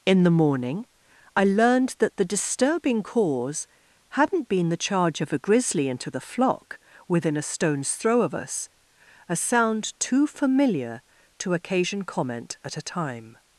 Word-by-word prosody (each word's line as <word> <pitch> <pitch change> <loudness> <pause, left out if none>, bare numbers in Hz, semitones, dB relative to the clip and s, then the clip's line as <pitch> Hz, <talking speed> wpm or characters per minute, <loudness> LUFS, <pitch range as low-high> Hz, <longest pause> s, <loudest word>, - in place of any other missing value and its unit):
In 185 -1 +6
the 175 - +6
morning 150 - +1 0.5
I 200 - +5
learned 235 +6 +4
that 220 - +1
the 200 - +2
disturbing 255 - +1
cause 150 - -1 0.4
hadn't 300 0 +1
been 180 -4 +1
the 170 - -1
charge 175 -6 0
of 160 - -4
a 150 - +1
grizzly 200 - +2
into 125 +4 -7
the 130 -2 -7
flock 260 +1 -2 0.3
within 170 -4 0
a 150 - -2
stone's 145 -3 -1
throw 230 +1 +3
of - - -2
us, - - -5 0.6
a 170 - -2
sound 220 +1 +2
too 275 +4 +3
familiar 260 - 0 0.4
to 185 - -3
occasion 180 +3 -1
comment 120 -8 -6
at - - -9
a - - -7
time. 120 -10 -7
185 Hz, 155 wpm, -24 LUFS, 150-230 Hz, 0.6 s, In